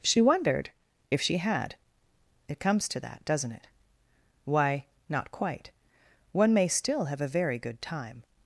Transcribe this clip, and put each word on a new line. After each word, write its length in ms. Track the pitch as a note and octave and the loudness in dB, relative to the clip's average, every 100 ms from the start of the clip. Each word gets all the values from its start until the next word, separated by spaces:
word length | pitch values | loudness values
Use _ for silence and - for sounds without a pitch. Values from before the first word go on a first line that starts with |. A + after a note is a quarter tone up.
She 160 | - A#3 | 2 4
wondered 520 | A#3 F4+ C4 C3+ - _ _ _ _ | 6 4 2 0 -4 _ _ _ _
if 100 | C#3+ | -2
she 160 | - E3+ | 0 -2
had." 380 | G3 E3 - - _ _ _ _ _ _ - | 0 -2 -4 -12 _ _ _ _ _ _ -12
It 120 | D3 | -2
comes 280 | G3 G#3 - | 0 0 0
to 100 | C3 | -6
that, 220 | B2 A2+ | -10 -10
doesn't 280 | - D3+ A#2+ | -2 0 -2
it?" 160 | A2+ - _ _ _ _ _ _ _ | -10 -18 _ _ _ _ _ _ _
"Why, 400 | - D3+ C#3+ C#3 - _ _ | -2 2 2 -2 -8 _ _
not 220 | D3 - | -6 -6
quite. 400 | - G3 - - _ _ _ _ _ _ | -6 -6 -6 -14 _ _ _ _ _ _
One 240 | F3+ A3 | 2 4
may 120 | A3 F3+ | 6 4
still 380 | - - D4 | 0 -2 -2
have 160 | D3+ C#3 | -4 -4
a 60 | C#3+ | -2
very 320 | E3 E3+ A#2+ | 0 -2 -2
good 240 | A#2+ A2+ | -6 -10
time. 400 | - D#3+ A2+ B2 - _ | -10 -10 -10 -16 -20 _